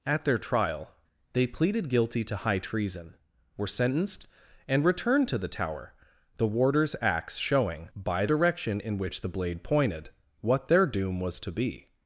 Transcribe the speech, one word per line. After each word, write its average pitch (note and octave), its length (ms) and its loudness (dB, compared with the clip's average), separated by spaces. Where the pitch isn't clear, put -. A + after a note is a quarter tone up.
At D3 200 0
their B2+ 120 4
trial E2+ 560 0
they B2+ 140 4
pleaded F#3+ 420 -2
guilty A#2 360 2
to G#2+ 120 -4
high G2+ 220 0
treason, F#2 560 -4
were G2+ 100 -2
sentenced, C3 600 0
and C#3 160 2
returned A#3 460 2
to B2 80 0
the F#2 100 -2
Tower, D#2 460 -6
the A2+ 100 2
Warder's C3+ 540 2
axe F2+ 360 0
showing, E2+ 580 0
by F#2+ 300 -2
direction D3+ 560 0
in G#2+ 160 -4
which F#2+ 240 -4
the G2 80 -4
blade F2 340 -4
pointed, A#2 480 0
what B2 280 0
their F3+ 180 6
doom F#2+ 340 -2
was F#2 200 -2
to F#2+ 100 -6
be. F2 380 -6